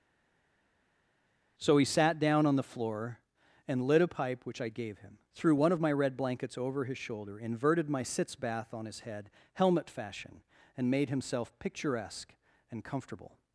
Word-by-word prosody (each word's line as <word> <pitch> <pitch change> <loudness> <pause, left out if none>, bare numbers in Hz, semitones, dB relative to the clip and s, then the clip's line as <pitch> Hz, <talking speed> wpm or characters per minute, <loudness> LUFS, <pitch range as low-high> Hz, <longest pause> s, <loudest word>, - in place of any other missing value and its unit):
So 155 -2 +5
he 140 - +7
sat 160 +4 +4
down 150 0 +5
on 145 -2 +5
the 135 - +2
floor, 115 -1 -6 0.5
and 125 -3 -1
lit 155 +4 +7
a 175 - +5
pipe 125 -5 -5
which 125 +2 -9
I 115 - -3
gave 110 -2 -8
him, 105 +2 -22
threw 165 -3 +4
one 155 +5 +5
of 180 - +2
my 160 -2 +3
red 140 -2 +1
blankets 130 0 -4
over 135 +2 -2
his 135 -1 -6
shoulder, 105 -3 -9
inverted 145 +8 +1
my 135 -4 -1
sitz 180 +7 -3
bath 115 -2 -5
on 110 -1 -8
his 110 +1 -11
head, 105 -2 -11 0.2
helmet 185 -4 +3
fashion, - - -11 0.3
and 125 -1 +1
made 135 0 +2
himself 125 -4 -4
picturesque 120 - -5 0.3
and 110 -4 -10
comfortable. 135 +1 -10
130 Hz, 175 wpm, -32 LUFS, 115-150 Hz, 0.5 s, he